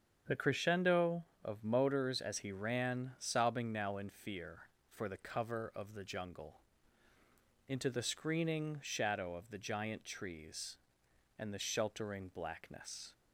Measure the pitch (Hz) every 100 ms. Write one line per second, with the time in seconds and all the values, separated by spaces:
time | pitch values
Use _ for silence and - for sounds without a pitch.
0 | _ _ - 135 143 131 - 175 180 175
1 | 170 170 165 _ - 107 107 120 139 139
2 | 127 127 - - 104 95 107 123 127 127
3 | 127 123 - 123 117 120 117 107 101 101
4 | 101 - - 95 82 85 - _ _ -
5 | 104 95 - - 113 117 110 - 104 107
6 | 95 101 90 80 76 - _ _ _ _
7 | _ _ _ _ _ _ - 131 135 120
8 | - - 156 160 165 156 156 151 - -
9 | 107 104 90 87 - 104 95 107 107 107
10 | - - 98 82 78 - - - _ _
11 | _ _ _ - 113 101 - - 107 -
12 | 107 98 92 - 80 80 - - - -
13 | - - _